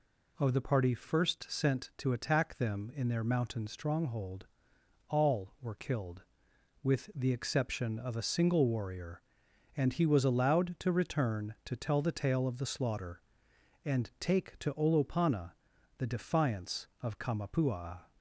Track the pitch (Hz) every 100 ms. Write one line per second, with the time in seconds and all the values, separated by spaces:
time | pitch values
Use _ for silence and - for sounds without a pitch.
0 | _ _ _ _ 139 127 - 139 127 120
1 | - 160 170 - - - 147 131 - -
2 | 135 120 - 156 160 - 117 101 107 147
3 | 123 117 113 123 117 117 107 - 151 156
4 | 156 113 95 95 - _ _ _ _ _
5 | _ 151 151 117 95 - 120 104 - 120
6 | 90 87 _ _ _ _ _ _ 131 131
7 | - 143 131 123 - 143 127 - 117 110
8 | 123 113 - - 175 170 127 113 95 90
9 | 85 82 _ _ _ _ _ - 131 -
10 | 165 147 131 123 131 160 180 175 190 175
11 | 175 - 120 107 107 - - 120 - 147
12 | 156 - 139 131 127 120 135 - 123 104
13 | 90 85 _ _ _ _ _ _ 151 131
14 | 117 _ - 185 - - 151 139 156 160
15 | - 170 170 107 85 _ _ _ _ -
16 | 127 120 - 160 147 101 87 - - _
17 | 120 - - 110 101 - 143 90 87 90
18 | - _